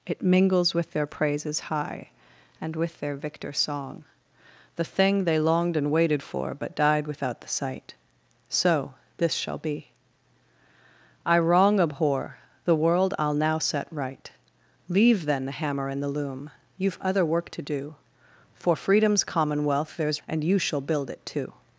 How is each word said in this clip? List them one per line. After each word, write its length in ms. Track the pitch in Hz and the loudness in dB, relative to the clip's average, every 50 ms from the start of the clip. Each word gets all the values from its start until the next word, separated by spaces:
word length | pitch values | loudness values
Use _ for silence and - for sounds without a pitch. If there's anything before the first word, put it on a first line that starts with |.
| _ | _
It 180 | - 170 _ - | -6 -6 _ 2
mingles 500 | 185 180 185 190 190 185 180 175 - - | 4 6 6 6 6 4 2 2 2 0
with 200 | 170 165 - - | -2 -2 -2 -2
their 120 | 165 147 | -2 -2
praises 560 | 147 - - 160 147 147 147 - 156 151 - | -2 -2 -2 0 0 0 -2 -4 -4 -6 -6
high, 480 | - - 160 151 151 - - - - - _ _ _ - - - _ _ _ _ | -6 -4 -4 -4 -4 -4 -8 -10 -12 -16 _ _ _ -20 -20 -20 _ _ _ _
And 160 | - 160 156 | -8 -6 -2
with 240 | 160 165 165 - - | -2 -4 -4 -4 -6
their 160 | 165 147 143 | -6 -6 -6
victor 380 | 139 151 151 - - - 147 143 | -4 -6 -8 -8 -8 -10 -8 -4
song. 500 | - - - 147 143 139 131 - - 151 _ _ _ _ _ _ _ _ - - - - _ _ | -4 -4 -2 -4 -6 -6 -8 -10 -14 -16 _ _ _ _ _ _ _ _ -20 -20 -20 -20 _ _
The 80 | - 165 | -6 -6
thing 420 | - - - 190 196 196 202 190 | -2 2 2 2 4 4 2 2
they 140 | 170 160 156 | 2 2 2
longed 380 | 156 160 165 170 170 175 165 | 2 2 2 2 2 0 0
and 140 | 156 143 147 | 0 0 2
waited 320 | 147 165 170 156 151 139 - | 2 2 2 2 2 -2 -2
for, 320 | - - 131 131 - 139 | -6 -6 -6 -4 -6 -6
But 200 | 143 - - - | -6 -8 -8 -2
died 320 | - 151 147 151 151 147 | 0 2 2 2 0 -2
without 340 | 151 147 - 143 127 113 - | -4 -6 -4 -4 -4 -4 -6
the 60 | - | -10
sight; 480 | - - - 147 135 131 - _ - - _ _ _ _ _ _ _ _ _ _ _ | -8 -6 -6 -4 -6 -6 -8 _ -18 -20 _ _ _ _ _ _ _ _ _ _ _
So, 460 | - - - 185 165 147 139 139 131 _ _ _ _ | -6 0 2 2 2 2 -2 -6 -12 _ _ _ _
this 160 | - 170 160 - | -2 -2 -2 0
shall 240 | - - - 147 | -4 -6 -6 -8
be! 300 | 147 - 160 147 156 - _ _ _ _ _ _ _ _ _ _ _ _ _ _ _ _ _ _ _ _ _ _ _ _ _ _ _ _ | -6 -4 -6 -6 -6 -8 _ _ _ _ _ _ _ _ _ _ _ _ _ _ _ _ _ _ _ _ _ _ _ _ _ _ _ _
I 120 | 165 170 | 2 2
wrong 420 | 170 165 165 175 180 190 202 208 208 | 4 4 4 6 6 6 6 4 4
abhor, 580 | 175 156 147 - 165 147 139 135 135 - 135 - - _ _ _ _ | 2 0 0 0 0 0 0 0 -4 -8 -12 -20 -20 _ _ _ _
The 100 | - 165 | 2 2
world 380 | 156 156 165 170 180 190 185 - - | 4 4 2 4 4 2 2 0 0
I'll 160 | 156 151 147 | 0 0 0
now 240 | 147 151 156 160 160 | 2 2 0 0 0
set 280 | - - - 143 - - | -2 -2 -2 -4 -6 -6
right. 400 | 165 151 135 131 135 - _ - - _ _ _ _ _ _ _ _ _ _ - | -6 -6 -6 -6 -8 -10 _ -20 -20 _ _ _ _ _ _ _ _ _ _ -2
Leave, 360 | 175 196 226 240 233 185 156 | 2 4 6 6 4 4 2
then, 200 | 147 143 135 131 | -2 -2 0 -2
the 60 | 135 | -4
hammer 360 | 139 143 156 147 139 139 135 | -4 -4 -4 -2 -2 -2 -2
and 140 | 139 139 139 | -4 -4 -4
the 80 | 143 143 | -4 -2
loom, 400 | 139 147 147 139 131 131 143 151 - _ _ _ _ | -2 -4 -4 -4 -6 -8 -12 -14 -16 _ _ _ _
You've 200 | - 185 196 - - | -2 -2 -2 -2 -2
other 240 | - 185 190 196 175 | -4 0 2 2 2
work 240 | 151 160 170 175 - | 2 2 -2 -2 -4
to 100 | - - | -10 -10
do; 340 | 147 - 151 139 139 151 156 _ _ _ _ _ _ _ - - _ _ _ | -6 -4 -4 -4 -4 -8 -12 _ _ _ _ _ _ _ -20 -20 _ _ _
For 180 | _ - 180 165 | _ 0 0 0
Freedom's 480 | - - - 196 214 208 214 208 196 - | 0 2 2 4 4 4 4 2 0 -2
commonwealth 680 | - - 165 156 151 147 147 147 147 139 143 156 - - | -2 0 0 0 2 0 0 0 0 0 0 -2 -4 -4
there's 260 | - 156 151 147 - - - | -2 -2 -2 -2 -4 -6 -4
And 160 | 160 160 147 | -4 -2 2
you 140 | 170 196 190 | 2 2 2
shall 240 | - - - 143 | 0 0 -4 -4
build 280 | 139 147 160 147 139 131 | -2 -2 -2 -2 -2 -6
it 140 | - - _ | -10 -12 _
too. 300 | - - 147 131 - - _ _ _ _ | -6 -6 -6 -6 -6 -10 _ _ _ _